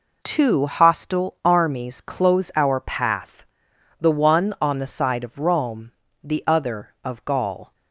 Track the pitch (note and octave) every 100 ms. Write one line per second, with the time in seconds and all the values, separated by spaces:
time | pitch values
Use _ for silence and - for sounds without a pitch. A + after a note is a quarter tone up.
0 | _ _ - - C#4 D#3+ C#3 - E3 D#3+
1 | - F#3 F#3 _ E3+ F3 E3 C3 B2 -
2 | - - F#3 F#3 F#3 - C#3+ C3 - -
3 | A#2+ G2+ - - _ _ _ _ _ _
4 | E3 D3+ D3+ E3 G3+ - D3 C#3 C3+ -
5 | C3+ B2 A#2+ - D#3+ E3+ B2 A2 A#2 _
6 | _ _ C#3+ D3+ - D#3+ C3 G#2+ G#2+ _
7 | C3 A#2+ - C3+ G#2 F#2 G2+ _ _